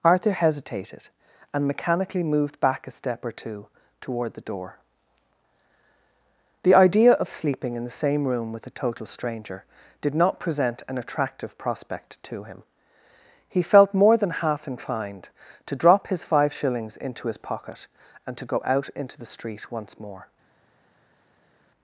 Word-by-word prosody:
Arthur 180 +5 +5
hesitated, 155 - -2 0.4
and 145 -1 0
mechanically 175 +5 -1
moved 150 -2 0
back 130 0 +1
a - - -10
step 120 -2 -4
or 120 - -4
two 105 -2 -9 0.3
toward 120 -2 -5
the - - -13
door. 90 -1 -8 1.8
The 185 - +7
idea 195 +6 +8
of - - -1
sleeping 130 -5 -2
in 120 - -5
the 120 - -7
same 145 +1 +1
room 120 -3 -2
with 115 0 -10
a - - -12
total 120 -3 -5
stranger 110 -5 -6 0.4
did 145 0 -2
not 175 +4 +3
present 140 -8 -1
an 130 - -5
attractive 125 - -5
prospect - - -6
to - - -7
him. - - -16 0.8
He 180 - +1
felt 200 +3 +8
more 205 +4 +7
than 205 -4 0
half 155 -2 -2
inclined 105 -7 -7 0.4
to - - -3
drop 175 +7 +6
his 185 -3 -1
five 145 -1 +3
shillings 120 -7 -3
into 125 -3 -7
his 110 - -3
pocket - - -9 0.4
and - - -8
to - - -3
go - - -2
out 135 +2 +1
into 140 -3 -6
the 120 - -12
street 110 -1 -6
once 110 -4 -8
more. 100 -3 -14
140 Hz, 155 wpm, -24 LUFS, 115-170 Hz, 1.8 s, idea